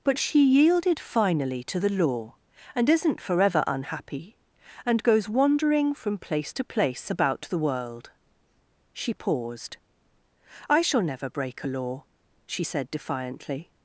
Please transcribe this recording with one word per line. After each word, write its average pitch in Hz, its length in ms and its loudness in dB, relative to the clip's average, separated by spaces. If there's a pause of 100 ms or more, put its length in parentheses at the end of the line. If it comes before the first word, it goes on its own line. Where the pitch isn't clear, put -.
But 277 140 2
she - 260 4
yielded 311 560 4
finally 147 640 0
to - 140 -4
the 202 100 0
law, 135 480 -2 (380)
and 247 140 2
isn't 320 320 2
forever 180 460 2
unhappy, 143 720 -6 (480)
and 233 180 0
goes 220 260 2
wandering 285 640 2
from 208 240 -4
place - 360 -6
to - 100 -6
place - 480 -2
about 151 380 0
the 180 80 -2
world." 127 540 -4 (840)
She - 200 -6
paused. 120 640 -4 (920)
"I 311 140 4
shall 269 200 0
never 139 280 -4
break 131 340 -6
a 151 40 -4
law," 131 400 -6 (400)
she - 180 -6
said 143 280 -4
defiantly. 135 840 -6 (140)